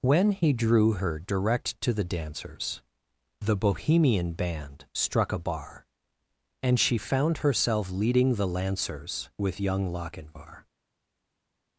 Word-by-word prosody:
When 165 +11 +5
he 175 -6 +2
drew 115 -3 +4
her 90 -6 -3
direct 100 +7 -1
to 120 - +1
the 105 -2 -1
dancers, 80 -4 -6 0.6
The 105 +1 +1
Bohemian 105 - +2
band 80 -4 -6
struck - - +1
a - - -1
bar, - - -7 0.8
And 125 -1 +3
she 120 - +4
found 140 +9 0
herself 110 -8 +1
leading 125 +7 +3
the 100 -4 -1
Lancers 95 +2 -3
With 100 -2 -3
Young 95 -2 -1
Lochinvar! 80 -3 -10
100 Hz, 120 wpm, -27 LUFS, 90-125 Hz, 0.8 s, When